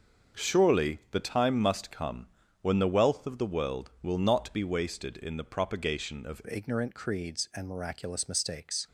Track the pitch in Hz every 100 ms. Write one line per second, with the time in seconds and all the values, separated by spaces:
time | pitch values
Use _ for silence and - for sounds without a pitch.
0 | _ _ _ - - 185 190 104 76 78
1 | _ 95 - 123 123 127 104 95 - -
2 | 73 60 62 _ _ _ 92 98 95 98
3 | 127 - 143 127 113 85 69 65 65 _
4 | 85 90 98 117 - 107 92 87 85 -
5 | 67 - 82 80 78 - 92 95 85 73
6 | - 73 69 76 - 110 107 117 120 -
7 | - 95 85 80 - - 92 92 87 85
8 | 90 90 - 87 - 78 - - -